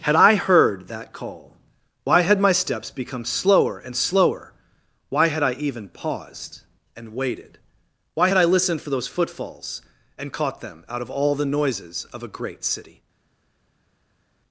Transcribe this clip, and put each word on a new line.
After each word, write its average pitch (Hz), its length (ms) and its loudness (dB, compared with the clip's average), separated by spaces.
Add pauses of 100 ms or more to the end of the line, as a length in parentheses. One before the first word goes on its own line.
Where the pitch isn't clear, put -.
Had 151 140 2
I 190 180 8
heard 143 540 4
that 113 260 -12
call? 85 380 -12 (540)
Why 156 160 6
had 185 180 4
my 196 140 4
steps 117 360 -2
become 127 340 -8
slower 147 540 2
and 123 180 -12
slower? 170 560 0 (580)
Why 156 180 2
had 151 160 -2
I 135 100 2
even 120 360 -6
paused, - 720 -10 (340)
and 113 180 -14
waited? 131 460 -6 (560)
Why 180 140 2
had 190 100 2
I 180 80 6
listened 170 360 2
for 147 100 -10
those 127 180 -2
footfalls, - 760 -4 (340)
and 147 160 -10
caught - 280 -2
them 85 280 -14
out 120 140 -6
of 120 80 -8
all 143 240 0
the 147 100 -2
noises 135 680 -2
of 117 100 -10
a 117 60 -10
great 98 360 -10
city? - 380 -8 (1500)